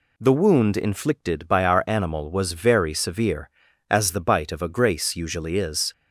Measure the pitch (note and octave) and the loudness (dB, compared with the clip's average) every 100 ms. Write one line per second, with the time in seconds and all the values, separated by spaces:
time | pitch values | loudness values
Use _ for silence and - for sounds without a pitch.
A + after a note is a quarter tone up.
0 | _ _ A#2 C3+ G#3 D3+ G#2+ F#2+ G#2 G2 | _ _ 2 4 4 4 4 0 -2 -2
1 | D3+ D3+ - D#2+ - F#2+ F#2 F2+ - G#2+ | -4 -2 -4 -6 0 2 4 2 2 -2
2 | F2 D#2 D2+ F#2+ F#2 E2+ A#2 A#2 E2 D#2 | -2 -4 -4 -4 -4 0 4 4 2 -4
3 | - F2+ A2 D2 - _ _ _ _ G#2 | -6 -2 -2 -2 -8 _ _ _ _ 2
4 | G2+ F#2 E2+ F#2+ D#2 D#2+ E2+ E2 A#2+ D#2+ | 2 -2 0 0 -2 -6 -6 0 0 0
5 | - E2+ E2 E2+ D#2+ F#2 E2+ D2+ - - | -6 -6 -6 -6 -4 -4 -4 -4 -6 -10
6 | _ | _